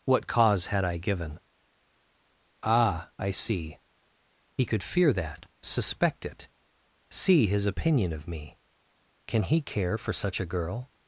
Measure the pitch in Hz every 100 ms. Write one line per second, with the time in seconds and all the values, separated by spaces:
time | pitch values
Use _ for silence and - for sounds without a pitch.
0 | - 127 - - 113 98 - 101 92 87
1 | 101 92 82 78 _ _ _ _ _ _
2 | _ _ _ _ _ _ 110 117 113 82
3 | - - 98 - - 95 80 - _ _
4 | _ _ _ _ _ - 123 107 - 180
5 | 170 98 82 - - _ - - - -
6 | 170 - - - - _ _ _ _ _
7 | _ - - 175 101 101 101 - 165 147
8 | 90 78 82 80 76 - _ _ _ _
9 | _ _ - 113 90 160 - - 90 107
10 | - 92 101 - 90 90 82 113 127 _